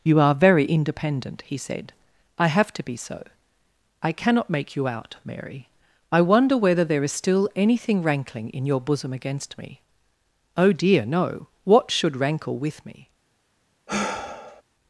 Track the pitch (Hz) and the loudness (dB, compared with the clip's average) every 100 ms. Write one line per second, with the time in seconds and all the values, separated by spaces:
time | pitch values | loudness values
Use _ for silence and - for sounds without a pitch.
0 | 160 151 143 139 185 170 143 165 147 - | 4 4 4 6 6 6 2 0 0 -4
1 | 156 139 - - - 139 - - - _ | -4 -4 -6 -14 -10 -10 -8 -10 -10 _
2 | _ _ _ - 170 165 214 - - 117 | _ _ _ -2 2 2 0 -4 -10 -10
3 | - 85 - _ _ _ _ _ _ _ | -10 -14 -14 _ _ _ _ _ _ _
4 | 156 160 233 240 - 151 139 147 131 113 | -6 -2 0 0 0 -4 -4 -4 -4 -6
5 | - - - - - 135 - _ _ _ | -12 -18 -14 -14 -14 -16 -18 _ _ _
6 | _ 165 175 214 262 269 196 175 160 147 | _ 2 6 4 4 4 2 2 2 0
7 | 143 - - 190 202 - 208 240 - 202 | -2 -2 0 0 0 0 2 2 0 0
8 | 160 143 131 117 113 131 139 135 127 147 | 0 -2 -4 -10 -10 -6 -2 -2 0 -2
9 | 135 127 135 139 - - - - _ _ | -2 -8 -6 -8 -10 -16 -16 -18 _ _
10 | _ _ _ _ _ - 190 165 175 180 | _ _ _ _ _ 2 2 4 4 2
11 | 107 170 170 - - _ - 226 - - | 2 -2 -2 -6 -14 _ 4 4 4 -2
12 | 170 131 139 156 - 123 151 - - - | -2 0 -2 -4 -6 -6 -6 -8 -20 -20
13 | 135 _ _ _ _ _ _ _ - 208 | _ _ _ _ _ _ _ _ -8 -4
14 | 202 - - - - - _ _ | -4 -6 -12 -16 -20 -20 _ _